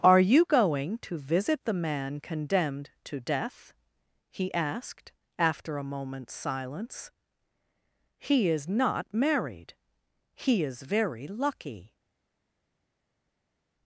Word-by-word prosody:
"Are 185 Hz, 0 st, +11 dB
you 250 Hz, -, +7 dB
going 195 Hz, -, +3 dB
to 175 Hz, -, -5 dB
visit 175 Hz, -, 0 dB
the 220 Hz, -5 st, -1 dB
man 145 Hz, -4 st, -3 dB
condemned 150 Hz, -3 st, -1 dB
to 140 Hz, -, -7 dB
death?" 120 Hz, -, -4 dB, 0.6 s
he 185 Hz, -1 st, -3 dB
asked 170 Hz, +8 st, -4 dB, 0.3 s
after 160 Hz, -2 st, +1 dB
a 140 Hz, -, -4 dB
moment's 135 Hz, -2 st, -7 dB
silence. 135 Hz, -, -6 dB, 1.1 s
"He 255 Hz, -11 st, +3 dB
is 155 Hz, -2 st, 0 dB
not 230 Hz, +8 st, +1 dB
married! 220 Hz, -, 0 dB, 0.6 s
He 235 Hz, -10 st, +2 dB
is 130 Hz, -4 st, -5 dB
very 145 Hz, -, -1 dB
lucky!" 165 Hz, -, -5 dB
160 Hz, 105 wpm, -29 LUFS, 140-215 Hz, 1.1 s, Are